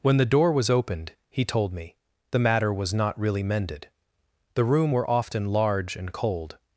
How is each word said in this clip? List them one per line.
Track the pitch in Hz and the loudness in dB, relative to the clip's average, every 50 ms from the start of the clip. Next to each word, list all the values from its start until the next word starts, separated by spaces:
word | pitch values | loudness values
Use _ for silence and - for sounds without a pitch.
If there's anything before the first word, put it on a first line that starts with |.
When | - 135 139 | 4 4 4
the | 135 131 | 4 4
door | 113 135 143 165 175 | 4 4 4 4 4
was | 156 139 120 127 | 2 2 2 2
opened, | 127 123 120 - 95 80 80 80 - _ _ _ | 2 2 2 -2 -6 -6 -8 -12 -16 _ _ _
he | _ - 123 | _ -4 -4
told | - - 113 104 95 90 | 0 0 0 0 0 -4
me, | 87 82 82 _ _ _ _ _ _ _ _ | -8 -10 -12 _ _ _ _ _ _ _ _
the | - 123 | 0 2
matter | 120 117 113 113 110 107 104 | 2 4 2 2 2 0 0
was | 95 98 90 98 | -2 -2 -2 0
not | 110 107 104 - - | 0 0 -2 -2 -2
really | 107 107 101 101 98 | -2 -2 0 -2 -2
mended. | 98 104 107 98 87 90 - - - _ _ _ _ _ _ _ _ _ _ _ _ _ | -2 -2 -2 -2 -4 -8 -12 -14 -20 _ _ _ _ _ _ _ _ _ _ _ _ _
The | 131 120 | 0 2
room | 117 139 156 160 151 | 2 2 2 2 2
were | 135 123 - - | 0 0 0 0
often | 120 120 117 - - 110 101 101 | 0 0 0 -2 -4 -4 -2 0
large | 101 107 110 107 101 98 92 90 - | 0 2 2 2 0 -2 -4 -6 -8
and | - 92 90 | -8 -8 -8
cold.. | - - - 110 95 85 80 78 - _ _ _ _ | -6 -2 -2 -2 -2 -4 -6 -10 -14 _ _ _ _